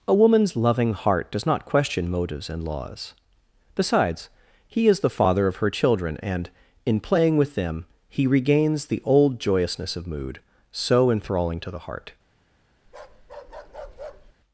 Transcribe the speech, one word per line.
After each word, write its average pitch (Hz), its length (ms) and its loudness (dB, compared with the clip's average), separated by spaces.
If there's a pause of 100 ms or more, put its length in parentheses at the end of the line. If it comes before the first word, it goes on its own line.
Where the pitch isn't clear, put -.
A 196 80 4
woman's 220 400 4
loving 117 380 2
heart 92 380 0
does 104 140 -4
not 147 200 -2
question 113 440 0
motives 87 400 -4
and 82 140 -8
laws. - 500 -10 (640)
Besides, 127 540 -2 (380)
he 226 200 0
is 196 140 4
the 131 100 0
father 98 360 2
of 90 100 -2
her 107 120 0
children 92 540 0
and, 90 260 -4 (360)
in 110 160 0
playing 165 360 2
with 143 180 0
them, 82 300 -4 (240)
he 139 160 -2
regains 143 600 2
the - 180 -4
old 135 360 4
joyousness 90 580 -2
of 85 100 -10
mood 69 320 -8 (320)
so 127 400 2
enthralling 87 480 -2
to 92 120 -10
the 90 140 -14
heart. - 280 -14 (2500)